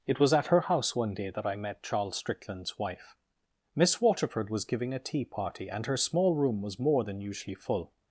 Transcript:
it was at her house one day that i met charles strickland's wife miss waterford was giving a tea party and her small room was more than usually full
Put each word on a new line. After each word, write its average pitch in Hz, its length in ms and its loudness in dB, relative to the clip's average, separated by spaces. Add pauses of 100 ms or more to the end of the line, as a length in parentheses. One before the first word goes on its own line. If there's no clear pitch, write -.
it 131 120 0
was 143 140 6
at 147 140 2
her 175 140 6
house 160 340 0
one 110 180 0
day 101 160 -4
that 104 160 -8
i 101 100 -2
met 104 280 -8
charles 101 340 -2
strickland's - 640 -6
wife 95 360 -6 (600)
miss - 260 4
waterford 151 480 2
was 104 160 -2
giving 123 280 -2
a 131 60 -6
tea 135 260 -4
party 95 440 -6
and 107 160 -4
her 135 120 0
small 175 380 2
room 131 260 2
was 98 180 -6
more 135 240 4
than 101 180 -4
usually 101 340 -6
full 92 380 -4 (160)